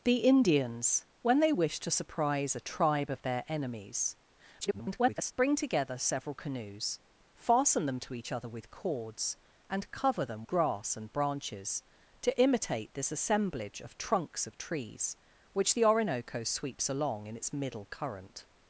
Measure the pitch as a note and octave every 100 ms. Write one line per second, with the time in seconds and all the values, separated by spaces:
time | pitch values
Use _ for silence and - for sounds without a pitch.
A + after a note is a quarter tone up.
0 | B3 B3 B3+ C4+ G3 D3 B2 A#2 A#2 -
1 | - _ A#3 C4+ D#4 B3 D#3 - - -
2 | E3+ - D3 C#3+ C#3+ A#2+ - - D#3+ D3
3 | C#3+ C3+ C3 B2 - D#3 C3 A#2 G2+ -
4 | - - _ _ - - - G3+ A3+ -
5 | B3+ G#3+ - - C4 D4 C#4 D#3 C3+ B2+
6 | - C3+ - C#3 D#3 C3 G#2 G2+ - -
7 | _ _ _ _ - A#3+ C#4 A#3 D3 B2+
8 | - A#2+ - B2+ A#2 A2+ - - F#3+ C3+
9 | A2 G#2+ - - _ _ _ G3 - -
10 | C4+ B3 B2+ A2 A2 F3+ D3+ G#2 - -
11 | G#2+ C#3+ C#3+ C#3+ - G2+ F#2+ - _ _
12 | _ _ - - C4 B3 - A#2+ A2 -
13 | - D3+ - G#3+ G3+ B2+ G#2 - - -
14 | - - C3 - A#2 - - D#3+ A2 A#2
15 | - - _ _ _ G3 G3 A#3+ A3 A3
16 | G#3 B2 - B2 A2+ - C#3+ A2+ - C3+
17 | D3+ G#2+ G#2 A2+ - D3 C3+ A2+ G2+ -
18 | C#3+ G2 G2 - - _